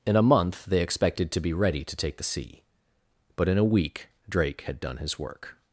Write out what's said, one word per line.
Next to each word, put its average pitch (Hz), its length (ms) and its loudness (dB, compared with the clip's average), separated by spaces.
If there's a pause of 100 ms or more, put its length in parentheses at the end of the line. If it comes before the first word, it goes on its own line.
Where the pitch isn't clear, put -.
In 104 100 2
a 110 80 6
month 101 420 4
they 95 160 2
expected 87 500 0
to - 80 -2
be 82 140 -2
ready 87 300 0
to - 120 -12
take 78 220 -6
the - 60 -10
sea, - 400 -10 (720)
but 87 120 2
in 95 100 4
a 107 60 4
week 104 440 2 (200)
Drake 78 340 0
had 69 160 -8
done 65 200 -8
his 78 200 -6
work. - 400 -12 (140)